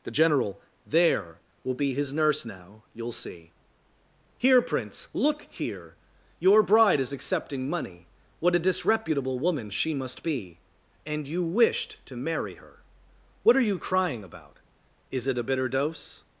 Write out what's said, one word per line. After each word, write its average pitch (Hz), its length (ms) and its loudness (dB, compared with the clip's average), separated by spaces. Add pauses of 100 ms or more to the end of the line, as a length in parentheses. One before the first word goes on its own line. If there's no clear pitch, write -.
The 120 80 -8
general, 135 480 2 (260)
there, 117 560 0 (220)
will 127 120 -2
be 139 180 0
his 135 200 -2
nurse 151 320 0
now, 98 380 -14 (100)
you'll 113 180 -6
see. 87 420 -8 (840)
Here, 254 240 6
prince, 123 520 -4
look 285 380 0
here! 95 460 -6 (420)
Your 202 240 6
bride 202 360 6
is 131 140 0
accepting 139 560 -2
money. 120 380 -6 (320)
What 175 160 2
a 180 40 2
disreputable 160 760 0
woman 131 320 -2
she - 240 -2
must 131 300 -4
be! 107 360 -6 (460)
And 151 220 -4
you 170 160 -2
wished 180 640 2
to 131 80 -12
marry 123 400 -4
her! 78 280 -20 (600)
What 240 120 6
are 269 60 4
you 208 160 2
crying 170 460 -2
about? 82 360 -16 (520)
Is 123 160 -2
it 127 100 0
a 120 60 -2
bitter 131 260 -2
dose? 139 540 -4 (160)